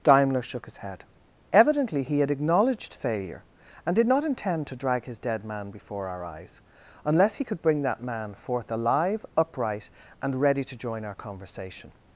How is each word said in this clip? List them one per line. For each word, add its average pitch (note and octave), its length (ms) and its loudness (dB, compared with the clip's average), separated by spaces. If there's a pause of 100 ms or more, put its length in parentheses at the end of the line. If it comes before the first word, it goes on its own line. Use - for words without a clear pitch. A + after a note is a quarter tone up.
Daimler C#3 380 6
shook - 240 -8
his - 120 -12
head. G2 280 -10 (480)
Evidently A#3 500 4
he C#3+ 160 0
had C#3+ 120 2
acknowledged F3 640 2
failure G2 520 -4 (400)
and F3+ 100 0
did A3+ 120 4
not C4 160 4
intend F#3+ 440 -2
to - 80 -10
drag B2 300 0
his A#2+ 140 -10
dead A2 240 -2
man G#2 280 -8
before G2+ 360 -8
our F2+ 160 -6
eyes, E2+ 380 -10 (440)
unless E3+ 320 4
he C#4 60 -4
could F#3 180 -6
bring D#3 200 2
that C3 200 -2
man A2+ 320 -6
forth A#2+ 380 -6
alive, C#3 540 0 (120)
upright, A2+ 520 -2 (320)
and C3+ 140 -2
ready C#3 280 2
to B2 140 -8
join A2+ 280 -6
our G2+ 100 -6
conversation! F#2+ 760 -10 (220)